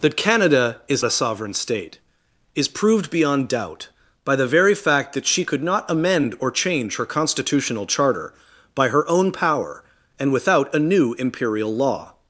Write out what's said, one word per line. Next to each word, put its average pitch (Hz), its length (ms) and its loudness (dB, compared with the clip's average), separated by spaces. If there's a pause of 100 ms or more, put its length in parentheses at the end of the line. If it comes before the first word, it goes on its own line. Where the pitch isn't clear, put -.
That 151 160 0
Canada 156 600 2 (100)
is 127 180 0
a 113 60 -2
Sovereign 107 440 -4
State 101 420 -6 (580)
is 143 140 -2
proved 208 400 0
beyond 143 400 0
doubt 101 400 -6 (360)
by 135 100 2
the 131 120 0
very 180 280 6
fact 147 400 0
that 175 100 -4
she - 180 0
could 139 200 -2
not 185 260 -2
amend 165 500 0
or 131 120 -2
change 131 460 -4
her 117 100 -6
constitutional 139 800 -2
charter 113 460 -2 (420)
by 131 140 2
her 147 200 0
own 185 220 2
power 135 520 -2 (360)
and 139 120 0
without 139 440 2
a 156 40 2
new 151 360 2
Imperial 110 600 -2
law. 117 360 -2 (180)